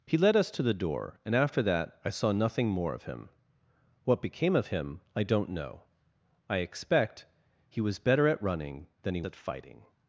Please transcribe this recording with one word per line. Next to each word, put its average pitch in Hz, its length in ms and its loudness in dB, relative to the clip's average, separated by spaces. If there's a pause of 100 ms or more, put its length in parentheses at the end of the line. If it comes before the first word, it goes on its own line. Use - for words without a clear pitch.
He - 120 0
led 202 180 4
us 202 160 2
to - 120 -4
the 117 100 2
door, 80 500 -4
and 110 120 -2
after 135 280 2
that 85 400 0
I 98 60 -4
saw 104 220 0
nothing 113 380 0
more 87 240 -2
of 58 100 -12
him. 60 260 -12 (760)
What 123 180 2
became - 340 0
of 123 120 2
him 73 340 -4 (140)
I 107 80 -2
don't 104 260 2
know. 73 340 -8 (680)
I 101 80 0
expect - 680 -2 (440)
he - 120 -4
was 104 180 -2
better 139 280 4
at - 140 0
running 80 460 -4 (160)
than 95 120 -2
he 87 100 -2
at 85 80 -8
fighting." 64 520 -12 (220)